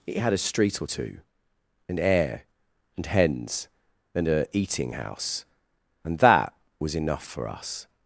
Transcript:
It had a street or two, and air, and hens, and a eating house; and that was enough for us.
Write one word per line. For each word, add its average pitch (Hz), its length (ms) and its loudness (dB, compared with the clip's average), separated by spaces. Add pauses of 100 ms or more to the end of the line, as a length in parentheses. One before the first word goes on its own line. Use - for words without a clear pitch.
It - 100 -4
had 110 160 2
a 98 40 2
street - 440 0
or 76 60 -6
two, 58 340 -8 (680)
and 90 100 -4
air, 85 460 2 (520)
and 85 100 -6
hens, 76 640 2 (460)
and 87 140 2
a 78 240 2
eating 92 400 -2
house; - 540 -8 (600)
and 82 140 -4
that 104 340 6 (260)
was 78 160 -4
enough 78 280 -2
for 57 260 -8
us. - 380 -12 (180)